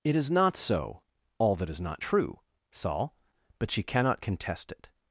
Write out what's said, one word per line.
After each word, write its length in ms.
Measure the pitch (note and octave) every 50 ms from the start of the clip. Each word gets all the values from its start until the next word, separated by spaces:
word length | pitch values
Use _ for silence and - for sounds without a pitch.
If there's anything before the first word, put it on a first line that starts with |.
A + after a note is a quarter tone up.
| _
It 120 | D3+ D3
is 160 | D#3 C#3+ C#3
not 260 | E3+ F3+ F#3+ F#3 F3+
so, 460 | - - - G#2+ D#2+ C2+ G#1 - - _ _ _ _ _ _ _
all 180 | _ A2+ A2 G2
that 140 | E2 F#2 D#2+
is 100 | D#2+ D#2
not 220 | F2+ E2 D#2 -
true; 400 | - - - G3+ A#2 - - - _ _ _ _ _ _
saul 440 | - - - F2+ D2 E2 A#2 D#3 _ _ _ _ _ _ _ _ _ _
but 100 | A#2 -
she 140 | - A2+ G2
cannot 400 | - - B2+ B2+ C3 B2 -
contest 500 | - A2 F#2+ - - - E2+ - - -
it. 180 | - _ - - _ _ _ _